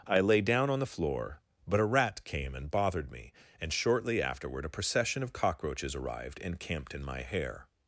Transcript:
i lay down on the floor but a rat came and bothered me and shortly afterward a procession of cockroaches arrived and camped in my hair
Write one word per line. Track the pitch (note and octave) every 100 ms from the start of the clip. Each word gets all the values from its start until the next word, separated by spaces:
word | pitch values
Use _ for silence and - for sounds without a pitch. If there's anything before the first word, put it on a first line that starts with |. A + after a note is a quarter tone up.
| -
i | F#2+
lay | G2 G#2+
down | G2+ A#2+ C#3
on | C3+
the |
floor | C3+ - D#2 B1+ G1+ - _ _ -
but | G2+
a |
rat | G#2+ C3 A#2 -
came | - D2 C2+
and | C2 D2
bothered | G2+ G2+ F2 C2
me | A#1 A#1+ - - -
and | F2+
shortly | - A#2 A#2+ A#2+ A#2
afterward | C2 - C#2+ C2+
a | D2+
procession | - G#2 B2+ A#2+ C#3
of | B2+
cockroaches | - G2+ E2+ D#2 C2 C#2
arrived | C2 B1+ A#1 B1+ -
and | F#2 F2
camped | - E2 C2+
in | C#2+
my | C2+ C2
hair | B1 F#2+ C2 G1+ - _